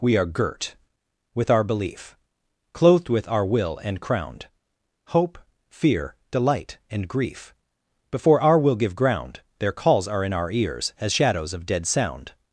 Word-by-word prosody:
We 120 -2 +4
are 90 - +2
girt 85 - -4 0.6
with 120 +1 0
our 110 -2 +5
belief, 105 -3 -6 0.6
Clothed 175 +1 +6
with 115 -3 -1
our 105 -3 +1
will 110 0 -1
and 100 -4 -6
crowned; - - -5 0.6
Hope, 170 +1 +1 0.3
fear, - - 0 0.2
delight, 130 +2 -1
and 100 -3 -5
grief, 130 +5 -5 0.6
Before 155 -3 +4
our 155 +1 +7
will 145 -4 +3
give 105 -4 -2
ground; 110 - -1 0.2
Their - - 0
calls - - +2
are 105 -2 -2
in 95 0 -3
our 85 -1 -3
ears 110 - -2
as - - -2
shadows 80 0 +1
of 85 -2 -10
dead 85 -1 -3
sound. - - -1
110 Hz, 160 wpm, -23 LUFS, 95-130 Hz, 0.6 s, our